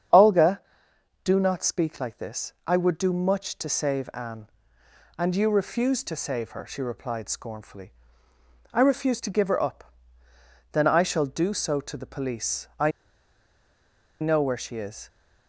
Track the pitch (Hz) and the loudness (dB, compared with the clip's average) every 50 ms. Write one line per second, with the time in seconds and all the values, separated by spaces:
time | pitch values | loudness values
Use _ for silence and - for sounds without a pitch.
0 | _ _ - 180 208 220 185 175 156 175 196 - _ _ _ _ _ _ _ _ | _ _ 8 10 10 10 8 6 6 6 4 0 _ _ _ _ _ _ _ _
1 | _ _ _ _ _ - 190 196 190 190 185 170 - - - - 165 156 - - | _ _ _ _ _ 2 2 4 4 0 0 -2 -4 -4 -2 -2 -2 -2 -2 -6
2 | 139 117 - _ 104 98 117 - - - _ _ _ - 180 185 175 180 165 - | -8 -8 -6 _ -10 -10 -8 -10 -12 -12 _ _ _ 0 0 2 2 0 0 2
3 | 196 185 175 180 180 185 196 190 - - - _ - 147 - - 151 143 139 135 | -2 -2 0 0 0 -2 -2 -2 -4 -10 -12 _ -8 -6 -4 -2 -2 -2 -2 -2
4 | 131 - - 123 123 117 113 110 107 _ _ _ _ _ _ _ _ _ _ - | -4 -6 -10 -10 -10 -10 -10 -12 -14 _ _ _ _ _ _ _ _ _ _ -20
5 | - _ _ - 170 180 175 190 214 220 208 202 190 - - 233 240 262 269 - | -20 _ _ -2 -2 0 2 2 2 4 2 2 0 0 -2 -2 0 0 0 -2
6 | - - 160 - - - 135 120 113 - - 107 - - - - 131 123 113 - | -4 -8 -8 -8 -4 -4 -4 -4 -4 -6 -8 -12 -12 -10 -8 -6 -6 -6 -6 -6
7 | - 127 117 113 107 - - - - 120 110 107 104 - - 98 92 101 _ _ | -6 -6 -6 -6 -6 -8 -10 -8 -8 -10 -10 -10 -14 -16 -16 -16 -16 -16 _ _
8 | - - _ _ _ _ _ _ _ _ _ _ _ - - 226 262 285 262 - | -20 -20 _ _ _ _ _ _ _ _ _ _ _ -6 0 2 4 4 2 2
9 | - 262 247 - - 208 185 214 196 175 190 - - 143 - _ - - _ _ | -2 -2 -2 -2 -6 -2 0 0 0 0 0 -2 -2 -4 -6 _ -20 -20 _ _
10 | _ - - _ _ _ - - - - - _ _ _ - 156 151 151 120 - | _ -20 -20 _ _ _ -20 -20 -20 -20 -20 _ _ _ 0 2 2 4 4 4
11 | - - - 165 147 135 - - 165 196 208 - - - 147 143 139 - - 127 | 2 2 0 -2 -2 -2 0 -2 -2 -2 -2 -4 -4 -2 -4 -4 -4 -8 -12 -12
12 | 127 - - 143 135 131 120 110 - - - - - - _ - 151 151 - _ | -12 -10 -8 -6 -6 -6 -6 -6 -6 -6 -6 -8 -10 -16 _ -2 -2 -2 -2 _
13 | _ _ _ _ _ _ _ _ _ _ _ _ _ _ _ _ _ _ _ _ | _ _ _ _ _ _ _ _ _ _ _ _ _ _ _ _ _ _ _ _
14 | _ _ _ _ 156 156 160 151 143 135 123 120 - - 123 113 104 101 110 - | _ _ _ _ -2 0 2 2 2 0 -2 -4 -6 -10 -8 -8 -8 -8 -10 -14
15 | - - _ _ _ _ _ _ _ | -20 -20 _ _ _ _ _ _ _